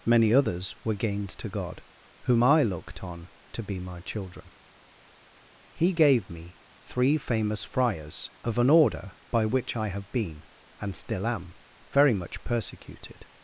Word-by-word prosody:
Many 115 -1 +5
others 95 -9 +2
were 110 -1 0
gained 100 -1 -2
to - - -5
God, - - -6 0.4
whom 120 -1 +3
I 145 +4 +6
looked 85 -5 -4
on 85 -1 -9 0.2
to 115 - -5
be 100 -2 -5
my 90 -1 -8
children. 95 -1 -8 1.2
He 175 +3 +1
gave 140 - +4
me 85 +1 -12 0.2
three 130 +5 +1
famous 110 -6 0
friars, 105 - -1
of 115 -1 -2
an 120 +2 +4
order 145 - +4 0.2
by 115 -2 +2
which 125 +3 0
I 110 -1 -1
have 100 0 -7
been, 80 - -3 0.4
and 100 -2 -3
still 95 +4 +1
am, 95 -7 -3 0.3
very 140 -2 +5
much 90 -5 -5
persecuted. 120 -2 -5
110 Hz, 150 wpm, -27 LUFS, 90-125 Hz, 1.2 s, I